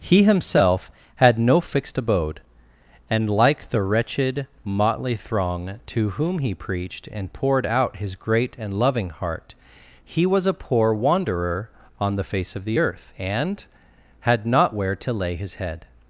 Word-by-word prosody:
He 190 +3 +6
himself 175 - +4 0.2
had 125 -3 +7
no 125 +8 +5
fixed 140 -5 -4
abode 100 -11 -1 0.7
and 110 -1 +1
like 115 +8 +3
the 115 - +1
wretched, 130 +7 0 0.2
motley 110 +4 0
throng 95 -2 -4
to 110 -3 -1
whom 165 - -2
he 125 -9 -2
preached 90 +1 -7
and 100 -3 -8
poured 135 -1 +1
out 120 -2 +1
his 100 -1 -6
great 115 +5 0
and 105 -4 -7
loving 120 -2 +1
heart, 80 - -7 0.5
he 165 - 0
was 190 0 +2
a 190 - +4
poor 110 -8 +1
wanderer 105 - 0 0.3
on 100 0 0
the 100 - -2
face 95 -2 -4
of 100 +1 -8
the 110 +1 0
earth - - -1
and 130 - -3 0.6
"had 120 -2 +2
not 115 -2 +4
where 100 -1 -2
to 125 +6 -4
lay 90 -5 -3
his 95 +1 -7
head." 90 -2 -7
110 Hz, 160 wpm, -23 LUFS, 95-130 Hz, 0.7 s, had